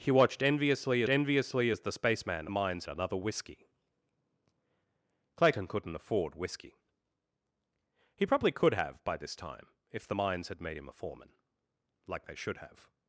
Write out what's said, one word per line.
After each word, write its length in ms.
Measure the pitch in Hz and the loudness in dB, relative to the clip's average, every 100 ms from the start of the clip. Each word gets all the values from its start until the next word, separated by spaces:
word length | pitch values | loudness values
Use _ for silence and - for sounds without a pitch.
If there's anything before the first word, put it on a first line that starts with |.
He 80 | - | 6
watched 320 | 131 123 - | 6 6 4
enviously 640 | 139 147 143 135 - 123 117 | 2 2 2 2 2 2 4
enviously 640 | 139 143 139 - 131 120 | 2 4 2 2 0 2
as 100 | 104 | 0
the 120 | 104 | -2
spaceman 540 | - 117 110 - 85 78 | 0 0 0 -2 -6 -2
mines 360 | 98 98 87 - | -2 0 -2 -6
another 280 | 76 92 | -4 -2
whiskey. 520 | 95 101 - - - _ _ _ _ _ _ _ _ _ _ _ _ _ _ _ _ _ - | -2 -4 -6 -12 -20 _ _ _ _ _ _ _ _ _ _ _ _ _ _ _ _ _ 4
Clayton 300 | 170 113 90 | 4 4 -4
couldn't 280 | 104 - | -6 -6
afford 380 | 80 - 110 80 | -10 -2 0 0
whiskey. 400 | 80 87 - - _ _ _ _ _ _ _ _ _ _ _ _ _ _ _ | -4 -8 -8 -16 _ _ _ _ _ _ _ _ _ _ _ _ _ _ _
He 80 | |
probably 260 | 202 277 196 | 0 2 2
could 220 | - 165 | 4 2
have 320 | 101 76 65 | 2 -4 -6
by 140 | - 82 | -6 -6
this 160 | - | -8
time, 320 | - 78 65 - _ _ | -10 -12 -12 -18 _ _
if 160 | 104 - | -12 -6
the 80 | |
mines 360 | 101 98 90 85 | -2 0 -2 -6
had 120 | 87 | -8
made 160 | 85 76 | -8 -8
him 120 | 69 | -12
a 40 | |
foreman, 400 | - 82 62 - _ _ _ _ _ _ _ - | -12 -12 -12 -20 _ _ _ _ _ _ _ -10
like 200 | 85 - | -10 -10
they 100 | 78 | -10
should 220 | - 95 | -8 -8
have. 300 | - - - _ | -14 -20 -20 _